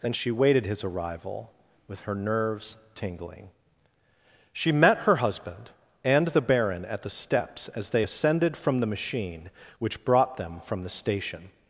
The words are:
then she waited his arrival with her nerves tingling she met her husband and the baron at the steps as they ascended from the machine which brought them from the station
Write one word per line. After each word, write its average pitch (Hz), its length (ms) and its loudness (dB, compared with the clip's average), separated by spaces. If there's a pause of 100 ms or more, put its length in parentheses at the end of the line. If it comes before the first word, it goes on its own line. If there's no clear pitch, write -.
then 117 120 0
she - 180 -2
waited 131 340 4
his 101 180 -4
arrival 92 680 -8 (360)
with 98 140 -12
her 101 140 -4
nerves 107 600 -2 (180)
tingling 87 560 -10 (1000)
she - 200 0
met 165 280 6
her 190 180 4
husband 107 540 -4 (320)
and 143 260 4
the 160 120 4
baron 110 440 2
at 110 180 -8
the 104 60 -8
steps - 600 -2
as - 220 -8
they 113 120 4
ascended 156 560 2
from 131 220 0
the 120 80 0
machine 92 640 -6 (280)
which - 260 -4
brought 127 320 4
them 85 280 -8
from 95 180 -4
the 92 80 -8
station 92 600 -4 (200)